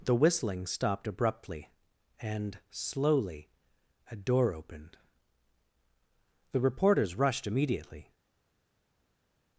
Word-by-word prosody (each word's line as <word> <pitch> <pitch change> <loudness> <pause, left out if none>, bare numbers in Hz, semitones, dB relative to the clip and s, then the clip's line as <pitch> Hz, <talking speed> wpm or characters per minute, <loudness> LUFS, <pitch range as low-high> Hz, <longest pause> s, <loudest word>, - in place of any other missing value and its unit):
The 125 - +3
whistling 120 - +3
stopped 100 +2 -2
abruptly 105 -7 -3 0.5
and, 105 -2 -5
slowly, 135 - -1 0.6
a - - -10
door 125 +2 +2
opened. 80 0 -15 1.5
The 130 - +1
reporters 130 - +3
rushed 135 -1 +1
immediately. 125 +5 -2
110 Hz, 80 wpm, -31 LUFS, 95-135 Hz, 1.5 s, The